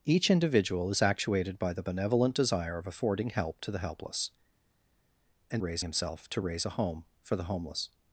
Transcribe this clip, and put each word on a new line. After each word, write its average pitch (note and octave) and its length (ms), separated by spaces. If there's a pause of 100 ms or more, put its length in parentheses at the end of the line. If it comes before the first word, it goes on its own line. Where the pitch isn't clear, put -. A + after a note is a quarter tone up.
Each E3+ 280
individual A2 580
is G2+ 140
actuated G2 560
by F2+ 140
the F#2 100
benevolent A2 500
desire F2 460
of F2 80
affording G#2 420
help E2 320
to - 100
the G2+ 60
helpless, - 540 (1160)
and A2+ 140
raise F2 260
himself E2 480
to - 120
raise E2+ 260
a F#2+ 120
home E2 280 (180)
for - 120
the F2 140
homeless. E2+ 400 (220)